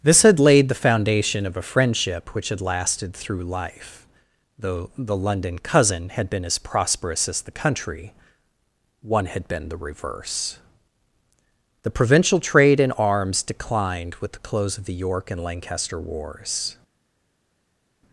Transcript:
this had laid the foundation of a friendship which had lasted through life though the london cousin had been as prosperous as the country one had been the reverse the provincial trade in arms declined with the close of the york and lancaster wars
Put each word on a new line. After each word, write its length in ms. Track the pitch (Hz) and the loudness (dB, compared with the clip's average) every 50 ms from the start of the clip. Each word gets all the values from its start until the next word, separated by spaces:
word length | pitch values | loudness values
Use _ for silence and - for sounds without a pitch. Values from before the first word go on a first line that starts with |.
| - | 6
this 200 | 147 170 - - | 6 6 8 8
had 160 | 220 196 151 | 8 8 8
laid 280 | 143 147 143 143 135 | 8 8 8 8 6
the 80 | 131 139 | 4 0
foundation 680 | - - 131 117 110 104 107 107 107 104 - - 104 101 | 2 2 2 4 4 2 2 2 0 0 -2 -2 -4 -4
of 100 | 95 87 | -4 -6
a 60 | 92 | -6
friendship 720 | 87 - - 131 131 123 113 - - 95 90 85 _ - - | -10 0 2 2 2 4 2 -2 -2 -4 -4 -6 _ -8 -8
which 160 | 107 - - | -8 -6 -6
had 100 | 107 98 | -6 -4
lasted 540 | 95 92 90 87 90 - - - 104 90 90 | -4 -4 -4 -2 -2 -2 -4 -4 -6 -10 -10
through 300 | - - - 104 90 90 | -12 -8 -6 -6 -6 -6
life 600 | 87 90 92 87 85 - - - - - - - _ _ _ _ _ _ _ _ _ _ | -6 -6 -6 -8 -8 -12 -16 -20 -20 -20 -20 -20 _ _ _ _ _ _ _ _ _ _
though 320 | - - 95 90 85 87 - _ | -8 -6 -6 -4 -4 -6 -10 _
the 180 | - 131 107 104 | -10 -6 -4 -4
london 440 | 95 95 104 101 95 90 90 85 85 | -2 0 -2 -2 -2 -4 -6 -6 -8
cousin 500 | - - - 160 123 98 95 85 85 98 | -6 2 4 4 4 4 0 -2 -8 -8
had 180 | - - 104 | -6 -6 -4
been 160 | 92 107 95 90 | -4 -4 -6 -4
as 140 | 82 - | -6 -6
prosperous 720 | - - - - 107 92 - - - - 87 80 - - - | -8 -8 -4 -2 -2 0 0 -2 -4 -4 -6 -4 -4 -4 -4
as 120 | - - | -4 -8
the 100 | - - | -8 -10
country 640 | _ - - 156 127 - - - - 76 82 101 _ _ _ _ _ _ _ _ _ _ _ _ _ _ _ _ _ _ - | _ -2 -2 -2 -2 -2 -6 -10 -10 -10 -14 -18 _ _ _ _ _ _ _ _ _ _ _ _ _ _ _ _ _ _ -6
one 220 | 107 110 107 98 | -2 0 0 0
had 220 | 87 - 98 85 | -2 -6 -8 -6
been 220 | _ - 80 80 80 | _ -6 -6 -6 -8
the 80 | 80 | -10
reverse 840 | - 71 73 76 - - 69 - - - - - - - - - - _ _ _ _ _ _ _ _ _ _ _ _ _ _ _ _ _ _ _ _ _ _ _ _ _ | -10 -10 -12 -12 -10 -10 -10 -10 -10 -10 -8 -8 -6 -8 -8 -10 -14 _ _ _ _ _ _ _ _ _ _ _ _ _ _ _ _ _ _ _ _ _ _ _ _ _
the 80 | 117 | -8
provincial 480 | - - 127 113 135 165 180 - 202 170 | 0 2 4 6 6 6 6 4 2 0
trade 400 | - - - 151 139 143 143 135 | 0 4 6 6 8 8 6 6
in 120 | 135 127 | 4 2
arms 500 | - - 107 101 101 101 98 95 95 - | 2 0 2 2 2 0 0 -2 -2 -4
declined 760 | - - 113 _ - - 117 107 98 92 90 87 85 87 - | -4 -4 -8 _ -6 -4 -2 -2 0 -2 -2 -4 -6 -8 -10
with 180 | - - - - | -8 -10 -10 -10
the 60 | - | -12
close 380 | - - - 107 101 101 - | -10 -4 -2 -2 -2 -2 -4
of 80 | - 95 | -8 -8
the 80 | - 90 | -10 -8
york 360 | 87 92 92 92 92 - - | -6 -4 -4 -4 -4 -6 -6
and 140 | 104 87 85 | -8 -6 -6
lancaster 560 | 87 85 87 - - 87 82 - - 92 82 | -6 -6 -8 -8 -8 -6 -6 -6 -6 -8 -10
wars 760 | 82 82 82 78 76 76 - - - - - - - - - _ _ _ _ _ _ _ _ _ _ _ _ _ _ _ _ _ _ _ _ _ _ _ _ _ _ _ | -8 -8 -8 -8 -8 -10 -12 -14 -10 -8 -8 -6 -6 -8 -10 _ _ _ _ _ _ _ _ _ _ _ _ _ _ _ _ _ _ _ _ _ _ _ _ _ _ _